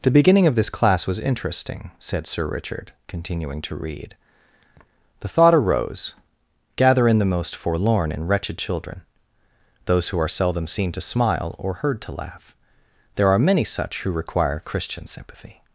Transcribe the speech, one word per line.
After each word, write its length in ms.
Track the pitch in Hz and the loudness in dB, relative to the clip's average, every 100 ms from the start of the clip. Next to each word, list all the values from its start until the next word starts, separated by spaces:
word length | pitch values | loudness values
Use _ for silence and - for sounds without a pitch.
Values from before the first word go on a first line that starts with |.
"The 80 | 131 | 6
beginning 360 | 135 147 196 175 | 6 6 6 4
of 80 | |
this 160 | 113 104 | 4 0
class 340 | - 110 92 | 2 2 4
was 140 | - 95 | 0 -2
interesting," 720 | 139 123 82 - - - 87 _ | -2 -2 -4 -6 -6 -10 -12 _
said 260 | - 85 | -4 -4
Sir 220 | - - 78 | -4 -4 -4
Richard, 460 | - - - - _ - | -4 -8 -12 -12 _ -12
continuing 520 | 87 - 85 76 71 | -10 -6 -4 -4 -6
to 120 | - | -8
read. 400 | - 78 73 - - _ _ _ _ _ _ _ _ _ _ | -8 -8 -8 -14 -18 _ _ _ _ _ _ _ _ _ _
"The 100 | - | -4
thought 240 | - 165 | 4 6
arose 640 | 165 98 65 50 - - - _ _ _ _ _ - | 6 4 0 -2 -6 -8 -10 _ _ _ _ _ 2
gather 320 | 131 127 120 | 4 6 4
in 100 | 110 | 4
the 60 | |
most 320 | 98 90 82 - | 4 0 -2 -4
forlorn 560 | 85 82 104 107 80 | -2 0 2 2 0
and 160 | 73 85 | -4 0
wretched 280 | 98 - 95 | -2 -2 -8
children; 460 | - 87 - - _ _ _ _ _ _ _ _ - | -4 -6 -6 -14 _ _ _ _ _ _ _ _ 0
those 220 | 90 - | 2 2
who 100 | 90 | 0
are 100 | 80 | 0
seldom 400 | - 90 85 82 | 0 0 0 -2
seen 240 | - 92 | -2 -2
to 80 | 87 | -2
smile, 560 | - 120 117 85 80 - | -2 0 0 0 -4 -6
or 240 | 95 - | -6 -4
heard 180 | 147 120 | -4 -4
to 100 | - | -8
laugh; 420 | 73 85 - - _ _ _ _ _ _ - | -10 -10 -14 -20 _ _ _ _ _ _ 0
there 100 | 98 | 4
are 120 | 98 | 4
many 260 | 156 190 | 4 2
such 380 | 110 - 80 - | 0 -2 -4 -4
who 100 | 98 | -4
require 480 | 82 - 90 76 76 | -4 -2 -2 0 -2
Christian 480 | - 95 - - 82 | -6 -6 -6 -8 -8
sympathy.' 560 | - - - - - _ | -10 -12 -20 -20 -20 _